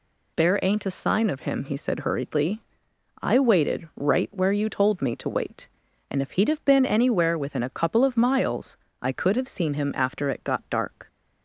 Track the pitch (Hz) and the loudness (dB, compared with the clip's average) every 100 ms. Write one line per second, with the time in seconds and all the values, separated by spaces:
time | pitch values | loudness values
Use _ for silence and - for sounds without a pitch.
0 | _ _ _ - 170 202 190 208 185 - | _ _ _ 0 2 2 0 0 -2 -4
1 | 180 196 226 139 - - 143 139 - 151 | 0 2 0 -2 -4 -4 -4 -6 -4 -4
2 | - 95 131 147 151 220 _ _ _ _ | -2 -4 -2 0 0 -4 _ _ _ _
3 | _ _ 143 247 247 185 143 - 165 - | _ _ 0 2 4 4 2 -2 -8 -4
4 | 143 143 208 185 190 202 214 - 208 196 | 0 2 0 -2 0 0 -2 0 0 2
5 | 131 113 135 104 - - - _ _ _ | -2 -2 -4 -4 -4 -10 -20 _ _ _
6 | _ 139 135 - 220 302 - 277 254 214 | _ -4 -2 0 0 2 4 4 4 2
7 | 254 196 165 165 143 131 123 - 165 233 | 2 2 2 0 -2 -2 -4 -2 0 2
8 | 262 233 247 262 139 120 - - _ _ | 2 2 2 2 0 -4 -8 -20 _ _
9 | 131 - 185 214 262 - 160 143 143 - | -6 0 0 0 -4 -4 -2 0 -2 -2
10 | 131 - 143 - - 131 _ 113 107 _ | -4 -2 -4 -4 -4 -4 _ -4 -4 _
11 | - _ _ _ | -20 _ _ _